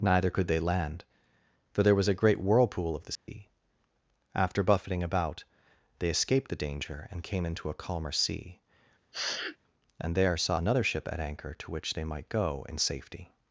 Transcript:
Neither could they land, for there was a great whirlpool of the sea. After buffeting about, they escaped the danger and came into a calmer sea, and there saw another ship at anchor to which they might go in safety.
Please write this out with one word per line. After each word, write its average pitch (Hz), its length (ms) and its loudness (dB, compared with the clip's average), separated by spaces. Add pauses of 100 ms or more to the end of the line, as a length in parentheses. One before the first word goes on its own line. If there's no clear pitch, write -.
Neither 92 300 4
could 90 160 0
they 82 120 4
land, 82 460 -2 (640)
for 104 120 2
there 101 120 8
was 98 120 4
a 98 80 4
great 107 260 4
whirlpool 98 540 4
of 76 80 -8
the - 80 -14
sea. - 380 -14 (840)
After 95 300 0
buffeting 92 400 2
about, 82 400 -2 (560)
they 87 100 2
escaped 131 400 0
the - 80 -4
danger 73 560 -8
and 87 100 -8
came 90 240 -2
into 80 240 -4
a 76 40 -4
calmer 80 400 -6
sea, 85 480 -6 (1400)
and 85 140 -2
there 92 200 4
saw 82 260 0
another 104 280 2
ship - 280 -2
at 80 80 -6
anchor 73 380 -6
to - 140 -12
which 80 220 -6
they 80 100 -4
might 78 240 -6
go 82 400 -2
in 80 100 -8
safety. - 540 -6 (180)